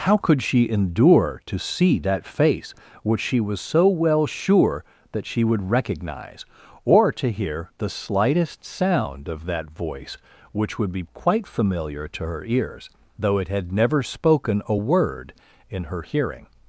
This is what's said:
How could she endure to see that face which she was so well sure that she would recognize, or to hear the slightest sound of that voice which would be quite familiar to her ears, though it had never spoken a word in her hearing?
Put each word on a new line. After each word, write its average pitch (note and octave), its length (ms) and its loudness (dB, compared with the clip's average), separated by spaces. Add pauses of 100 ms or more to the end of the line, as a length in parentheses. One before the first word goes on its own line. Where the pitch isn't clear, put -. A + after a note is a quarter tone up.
How G3+ 120 4
could D3 240 2
she A#2+ 260 2
endure G2+ 760 4
to F#2+ 140 -6
see F3 400 0
that F#2 260 -2
face - 480 0 (300)
which A2 180 0
she - 180 0
was G#2 220 -2
so F3 260 2
well D#3 380 2
sure C#3 580 2 (280)
that G#2 160 -6
she A#2 160 0
would A2 260 0
recognize, D#2+ 720 -4 (420)
or F#3+ 260 6
to B2 200 -2
hear F2 460 -4
the G#2+ 100 -4
slightest B2 800 0
sound A2 600 -2
of D#2+ 180 -8
that E2 240 -4
voice D2+ 480 -8 (360)
which G#2 260 -4
would G2+ 120 0
be F2+ 220 -6
quite G3+ 320 0
familiar D#2 640 -2
to - 180 -8
her D#2+ 200 -6
ears, A#2 440 -4 (300)
though G2+ 180 0
it F2+ 120 -2
had F#2 220 -4
never B2 300 2
spoken B2 680 0
a G#2+ 80 0
word G#2 600 -2 (360)
in F#2 140 -6
her E2+ 180 -6
hearing? F#2 440 -4 (240)